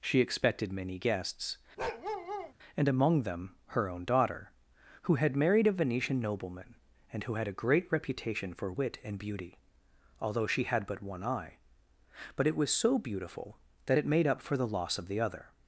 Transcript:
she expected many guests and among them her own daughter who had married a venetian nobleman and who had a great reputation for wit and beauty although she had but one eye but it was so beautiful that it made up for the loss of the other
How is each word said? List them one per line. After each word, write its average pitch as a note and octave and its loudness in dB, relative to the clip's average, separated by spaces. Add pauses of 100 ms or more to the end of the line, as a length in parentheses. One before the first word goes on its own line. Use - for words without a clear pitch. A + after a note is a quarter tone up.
she - 2
expected A2 0
many F#2 -6
guests - -2 (1160)
and C#3+ 2
among C#3 4
them F#2 -6 (120)
her G#2+ 0
own F2+ -6
daughter A#2 2 (500)
who E3 4
had C3+ 2
married G3 6
a G#3+ 4
venetian C3+ 0
nobleman F#2+ -4 (360)
and G#2+ -6
who A#2 -2
had A2 -2
a G2 -8
great D3 4
reputation A2 -2
for F#2+ -6
wit A#2 -4
and G#2 -6
beauty G2+ -6 (600)
although A2 0
she C3 0
had A2 0
but G2 -6
one F#2+ -8
eye G#2+ -4 (760)
but C3+ 2
it D#3 2
was D3+ 2
so C4 4
beautiful F#2+ -6 (260)
that C3+ 6
it D3+ 2
made D3+ 4
up C3+ 2
for - -2
the B2+ 0
loss F#2 -2
of F#2 -8
the G2+ 0
other A2 -4 (180)